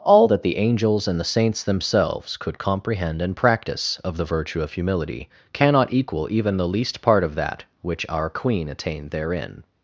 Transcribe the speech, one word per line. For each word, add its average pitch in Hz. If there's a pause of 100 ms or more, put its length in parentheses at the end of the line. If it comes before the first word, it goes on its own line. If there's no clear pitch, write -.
All 107
that 104
the 87
angels 110
and 87
the 85
saints 113
themselves -
could -
comprehend 95
and 90
practice -
of 87
the 82
virtue 80
of 73
humility, 87 (240)
cannot 143
equal 117
even 104
the 90
least 104
part 104
of 78
that - (180)
which 85
our 80
Queen 90
attained 73
therein. 78 (220)